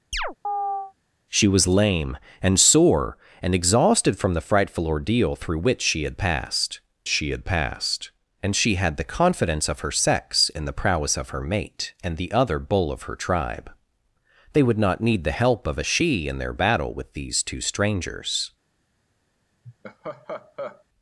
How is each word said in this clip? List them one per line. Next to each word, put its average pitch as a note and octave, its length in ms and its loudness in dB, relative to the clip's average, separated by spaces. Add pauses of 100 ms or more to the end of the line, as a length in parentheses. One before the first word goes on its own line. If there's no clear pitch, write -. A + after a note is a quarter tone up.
(1300)
She - 180 2
was F#2+ 200 4
lame F2+ 500 0 (240)
and F#2 180 4
sore G2 580 4 (260)
and F2+ 100 0
exhausted A2 640 4
from F#2+ 160 2
the E2 80 0
frightful F#2+ 460 0
ordeal D#2+ 480 2
through D#2+ 240 -4
which A#2 240 0
she D#2 200 -2
had C2 140 -6
passed - 640 -2 (280)
she D2+ 200 -2
had B1 140 -4
passed, - 680 -2 (300)
and G2 120 -2
she A2 200 2
had F2 240 -2
the - 60 -4
confidence G2 640 0
of - 120 -4
her D2 100 -4
sex - 600 0
in D2+ 160 -6
the C2+ 60 -4
prowess D#2+ 440 0
of - 140 -8
her C2+ 100 -6
mate E2 540 -6 (100)
and E2 140 -4
the F2+ 140 -4
other G#2+ 260 2
bull D#2+ 340 0
of B1+ 100 -8
her A1+ 140 -10
tribe C2+ 540 -4 (840)
they D3 120 6
would A2 140 2
not F#2+ 220 2
need A2 220 2
the D2+ 80 0
help A#2 380 0
of C#2 100 -2
a D2 60 -4
she B2 420 0
in C2+ 120 -4
their B1 140 -4
battle F2 400 0
with C2+ 200 -10
these C2 280 -4
two C2+ 200 -8
strangers. - 920 -4 (2500)